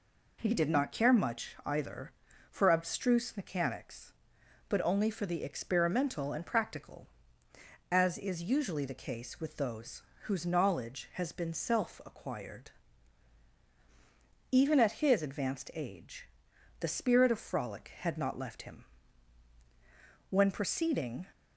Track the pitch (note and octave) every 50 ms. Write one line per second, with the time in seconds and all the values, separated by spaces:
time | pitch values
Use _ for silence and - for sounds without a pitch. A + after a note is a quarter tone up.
0 | _ _ _ _ _ _ _ - - G#3 B3 E3 D#3 C#3 D#3+ D3 C#3 - - -
1 | A3 B3 C4 G#3+ D#3 A#2+ A#2 - - - - - - - C#3+ D3+ C#3 - - -
2 | C3+ - _ _ _ _ - - - _ - - G3 F#3 E3 D#3+ E3+ - - -
3 | - B3+ A#3+ A#3+ B3 - - G3+ - - - F#3 E3 B2+ A2 F#2 - - - -
4 | - - _ _ _ _ _ _ _ _ - _ _ _ - F#3+ - D#3+ G3 G3+
5 | G#3 A3 G#3+ - G#3+ E3 E3+ D3+ - F3+ - - - - F#3 F3 E3+ E3+ F3+ A#3+
6 | C#4+ C4 - D#3+ C#3 C#3+ - D#3 E3+ - - A3+ A3 - - C#3+ - - - -
7 | - - - _ _ _ _ _ _ _ - - - - - _ _ _ F3+ F#3
8 | F#3 F3+ E3+ G#3+ - G3+ F3+ E3 E3+ F3+ B3+ D4+ C#4 G3+ E3 D3 C#3+ B2+ B2+ -
9 | - - A#2+ A#2 A#2+ - - - D#3+ - - - C#3+ B2 A2+ A2 A2+ - - -
10 | _ _ _ - - - G3+ E3 E3 F3 F3 F3 F#3+ G3+ F3+ C3+ A#2 A#2 C3+ -
11 | - - - - F3+ D#3 - - E3+ E3 E3 - - - A#3 A3 - - - -
12 | - - - - - C3+ A#2+ G#2+ G2 - G#2+ G#2 C3+ - - - _ _ _ _
13 | _ _ _ _ _ _ _ - - _ _ _ _ _ _ _ _ _ - -
14 | - _ _ _ _ _ _ _ _ _ - B3+ C#4 C#4 D#4 C#4 A#3 G3+ - -
15 | D4+ D4 B3 E3+ D#3 C#3 C#3 - C3+ C3 C#3 - - - - D#3+ D3 A2 F#2+ F2
16 | - - - - - - _ _ _ _ _ _ - - - - - D#3 - -
17 | - B3 A#3+ B3 B3+ B3 A#3 - - - - D#3 B2 A#2 G2+ - - - - -
18 | - F3 C#3+ D#3 C#3+ C3 - A2+ C3 A#2 - - - - - - - - - -
19 | _ _ _ - _ _ _ - - - - - - _ _ _ - - - -
20 | - - - _ _ _ - F#3+ G3+ G3+ - - G3 - - - E4 E4 C#4 E3+
21 | C3+ A#2+ A#2 D3 F#3 - _ _ _ _ _